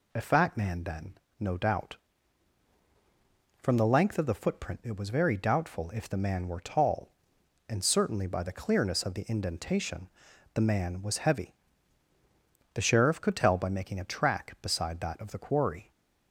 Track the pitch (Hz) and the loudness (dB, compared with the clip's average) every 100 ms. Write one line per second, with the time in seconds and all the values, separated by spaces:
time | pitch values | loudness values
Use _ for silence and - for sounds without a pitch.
0 | _ 113 - 147 175 - 101 87 85 80 | _ -8 2 4 4 0 -2 -2 -6 -8
1 | 92 - _ _ 101 90 107 95 - - | -12 -16 _ _ -2 0 0 0 -4 -20
2 | _ _ _ _ _ _ _ _ _ _ | _ _ _ _ _ _ _ _ _ _
3 | _ _ _ _ _ _ - 120 110 131 | _ _ _ _ _ _ 2 4 6 6
4 | 208 - 147 104 180 - - 92 120 98 | 4 2 -2 0 -2 -2 -10 -8 -8 -6
5 | 101 127 175 101 110 143 160 - 85 107 | -4 0 0 2 2 0 0 -8 -6 -8
6 | - 98 98 92 90 85 - - 135 - | -4 -2 0 -2 -4 -8 -4 2 2 0
7 | - _ _ _ _ _ - 104 - 196 | -8 _ _ _ _ _ -8 -4 0 2
8 | 196 107 92 92 90 - - 214 101 87 | 0 -2 -2 -2 -4 -6 0 2 2 0
9 | 98 92 - 110 95 85 - 196 - 85 | -2 -6 -4 -2 -2 -6 -2 -2 -2 -10
10 | 92 _ - - _ - 110 104 90 90 | -12 _ -20 -20 _ 0 2 2 0 -4
11 | 101 - 156 139 87 _ _ _ _ _ | -6 0 0 0 -4 _ _ _ _ _
12 | _ _ _ _ _ _ _ - - 113 | _ _ _ _ _ _ _ -2 4 6
13 | 127 160 - 190 104 92 95 98 92 95 | 6 2 -2 4 4 4 0 -4 -6 -8
14 | 90 - 147 101 - - - - 82 87 | -8 0 0 0 -8 -12 -6 -4 -4 -4
15 | 85 85 110 104 - 143 120 80 - _ | -6 -8 -10 -12 -2 0 0 -2 -16 _
16 | _ _ _ | _ _ _